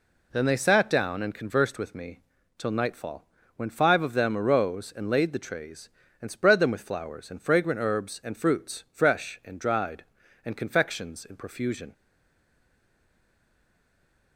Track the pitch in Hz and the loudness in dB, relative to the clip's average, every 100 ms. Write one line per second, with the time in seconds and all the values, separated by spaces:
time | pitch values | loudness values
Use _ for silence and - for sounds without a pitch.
0 | _ _ _ 120 135 135 - 208 - 147 | _ _ _ 0 2 2 4 4 6 2
1 | 92 92 104 - 107 135 135 - 101 92 | 2 -2 -6 -6 -2 2 2 -2 -8 -8
2 | 85 - _ _ _ _ 120 110 120 - | -12 -14 _ _ _ _ -4 0 -2 -4
3 | 82 73 _ _ _ - 113 - 160 180 | -10 -12 _ _ _ -8 -8 2 4 4
4 | 151 120 113 107 107 139 95 90 - - | 2 0 0 0 2 4 2 -4 -10 -8
5 | 104 127 165 135 - 87 78 80 - _ | 0 0 0 -4 -8 -10 -10 -16 -20 _
6 | _ _ 117 - 185 208 151 104 - 92 | _ _ -14 2 4 6 4 0 -4 -6
7 | 82 73 - 92 - 165 165 113 110 107 | -6 -12 -14 -8 2 2 2 -2 0 0
8 | 98 - 120 107 165 123 - - - - | -4 -12 -10 -2 0 0 -2 -14 -16 2
9 | 156 107 - - - 95 117 113 90 80 | 4 4 -6 -14 -14 -6 -2 0 -2 -8
10 | - _ _ _ 120 107 113 165 160 - | -18 _ _ _ -10 -8 -2 0 0 -4
11 | 85 82 - 95 98 - 123 107 71 - | -10 -12 -16 -14 -14 -6 -4 -4 -10 -18
12 | _ _ _ _ _ _ _ _ _ _ | _ _ _ _ _ _ _ _ _ _
13 | _ _ _ _ _ _ _ _ _ _ | _ _ _ _ _ _ _ _ _ _
14 | _ _ _ | _ _ _